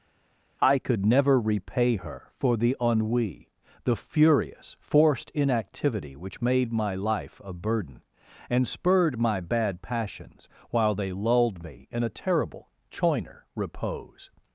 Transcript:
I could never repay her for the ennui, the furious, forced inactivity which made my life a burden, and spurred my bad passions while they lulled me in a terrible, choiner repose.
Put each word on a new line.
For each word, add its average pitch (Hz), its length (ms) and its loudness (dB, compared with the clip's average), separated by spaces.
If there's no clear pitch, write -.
I 135 160 4
could 104 280 0
never 131 340 4
repay 110 560 0
her 92 400 -10
for 120 220 0
the 120 240 2
ennui, 113 720 0
the 120 100 2
furious, 151 880 0
forced 151 500 2
inactivity 117 840 -2
which 95 260 -8
made 123 300 2
my 104 240 -2
life 101 480 -4
a 98 80 -8
burden, 87 500 -4
and 127 160 2
spurred 175 540 0
my 110 200 2
bad 101 420 -2
passions - 680 -8
while 110 260 2
they 95 160 -4
lulled 107 500 0
me 80 300 -14
in 120 100 -2
a 117 80 -2
terrible, 135 640 -4
choiner - 640 -2
repose. 92 760 -6